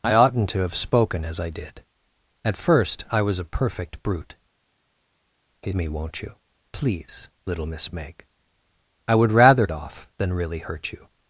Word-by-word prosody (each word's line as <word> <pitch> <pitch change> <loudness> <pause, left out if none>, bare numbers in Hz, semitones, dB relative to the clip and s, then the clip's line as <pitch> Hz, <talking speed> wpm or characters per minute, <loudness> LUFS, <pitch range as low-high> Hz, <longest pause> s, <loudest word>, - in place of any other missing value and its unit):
"I 110 - +3
oughtn't 120 -3 +5
to 95 - -1
have 90 -2 -2
spoken 100 -1 +2
as 80 +1 -5
I 85 -1 -5
did 80 - -13 0.6
at - - -1
first - - +3
I 110 -2 +3
was 100 -2 0
a 90 - -5
perfect 80 - -5
brute," - - -6 1.3
he 95 - -4
me, 85 -4 -2
won't 80 +1 -7
you? - - -12 0.3
Please, 95 - -4 0.2
little 80 -4 -5
Miss 80 +2 -4
Meg 80 -5 -12 0.8
I 115 - +6
would 115 -1 +5
rather 120 -1 +9
off 75 -1 -10
than 95 -2 -2
really 85 -2 -4
hurt - - -8
you." - - -18
90 Hz, 165 wpm, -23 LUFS, 80-110 Hz, 1.3 s, rather